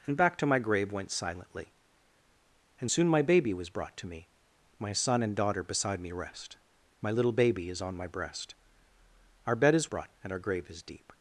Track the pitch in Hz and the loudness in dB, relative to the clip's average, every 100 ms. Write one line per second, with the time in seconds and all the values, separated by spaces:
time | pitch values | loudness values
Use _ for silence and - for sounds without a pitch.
0 | - 143 175 - 147 131 107 104 101 101 | -2 2 2 4 2 2 2 0 0 -4
1 | 95 - 87 87 - 90 - _ _ _ | -6 -6 -6 -8 -10 -12 -12 _ _ _
2 | _ _ _ _ _ _ _ _ 120 - | _ _ _ _ _ _ _ _ -2 2
3 | 170 156 139 180 127 90 87 101 78 - | 4 4 6 4 4 -4 -6 -6 -8 -10
4 | 95 82 - _ _ _ _ _ 104 101 | -12 -12 -16 _ _ _ _ _ -4 -2
5 | - 120 110 104 104 95 87 98 104 95 | 2 2 2 2 0 0 -2 -2 -2 -4
6 | 87 87 80 - - - _ _ _ _ | -6 -8 -8 -12 -18 -20 _ _ _ _
7 | 107 113 123 117 120 92 87 90 92 90 | -2 2 2 4 4 2 -6 -6 -6 -6
8 | 90 92 82 - - - _ _ _ _ | -8 -6 -8 -8 -14 -18 _ _ _ _
9 | _ _ _ _ - 117 139 160 151 87 | _ _ _ _ -2 4 6 6 0 -6
10 | 80 _ 98 95 98 92 87 87 - 71 | -8 _ -8 -4 -2 -2 -4 -16 -16 -18
11 | - - | -18 -20